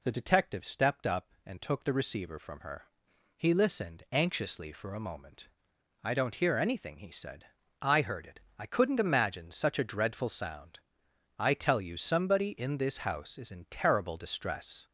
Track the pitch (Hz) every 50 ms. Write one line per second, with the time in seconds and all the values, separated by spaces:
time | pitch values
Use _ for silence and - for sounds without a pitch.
0 | _ 131 117 120 - - 185 190 - _ - 92 - - - - 135 143 135 _
1 | - 107 90 92 _ _ _ _ _ - 95 92 - - 143 - _ 143 127 135
2 | 131 - - 104 90 80 80 73 - - 78 73 - 73 69 - - _ _ _
3 | _ _ _ _ _ _ _ _ - 165 170 180 214 208 - - 101 85 82 82
4 | - _ - 139 165 180 - - 110 - - - 82 78 76 - - 98 98 107
5 | 110 92 80 73 69 71 - - - _ _ _ _ _ _ _ _ _ _ _
6 | - 107 123 135 131 120 - - 175 175 135 110 156 220 269 - - 78 76 78
7 | 104 87 - - - 69 64 78 - - _ _ _ _ _ _ - 139 143 156
8 | 139 92 101 85 78 - - - - _ _ - 107 - - - 254 240 277 240
9 | 214 180 147 127 113 101 - 92 82 85 - - - 147 - - 127 107 - 101
10 | 107 117 110 - 127 117 - - 101 82 78 76 87 85 - - _ _ _ _
11 | _ _ _ _ _ _ _ - 104 131 143 - - 151 135 110 95 85 85 85
12 | - - 165 170 180 185 196 196 202 202 202 - 120 135 147 135 131 135 - -
13 | - 101 85 76 76 - - - 120 - 98 87 87 _ - - - 175 131 104
14 | 87 90 82 82 - - - - - 95 76 69 - - - - - _